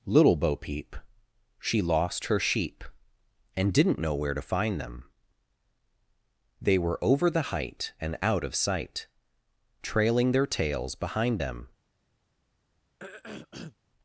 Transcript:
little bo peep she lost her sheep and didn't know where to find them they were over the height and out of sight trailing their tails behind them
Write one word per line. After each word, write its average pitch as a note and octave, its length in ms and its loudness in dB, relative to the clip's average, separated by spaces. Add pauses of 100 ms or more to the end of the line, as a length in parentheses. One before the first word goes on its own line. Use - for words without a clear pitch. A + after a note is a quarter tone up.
little A2+ 280 6
bo D2+ 200 0
peep - 400 -8 (640)
she G#2+ 240 -2
lost E2+ 420 0
her G#2 140 2
sheep - 440 -2 (720)
and F#2+ 160 2
didn't D#3+ 280 4
know D#2 160 0
where C#2+ 180 -2
to C#2 80 -2
find F#2+ 400 -2
them A#1+ 300 -12 (1500)
they F#2+ 200 4
were E2+ 240 0
over C#3+ 260 4
the D#3+ 240 -2
height C2+ 480 -6
and D#2+ 220 -4
out G2 200 2
of C2+ 120 -6
sight - 500 -4 (760)
trailing A#2 480 2
their C3+ 160 2
tails C#2 480 -2
behind A2 440 -2
them B1 320 -6 (2250)